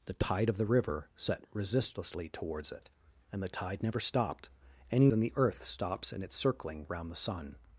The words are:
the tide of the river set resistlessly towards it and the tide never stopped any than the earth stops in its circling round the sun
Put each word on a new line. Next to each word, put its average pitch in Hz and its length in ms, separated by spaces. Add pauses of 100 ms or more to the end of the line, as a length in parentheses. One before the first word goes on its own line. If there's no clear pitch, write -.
the - 80
tide 104 360
of 98 80
the 107 80
river 101 500
set - 280 (100)
resistlessly 95 720
towards 78 440
it - 180 (420)
and 98 120
the 92 120
tide 95 280
never 113 160
stopped 107 500 (400)
any 135 220
than 113 100
the 113 160
earth 127 300
stops - 480
in 98 100
its 90 140
circling 78 520
round 85 220
the 82 60
sun 76 400 (220)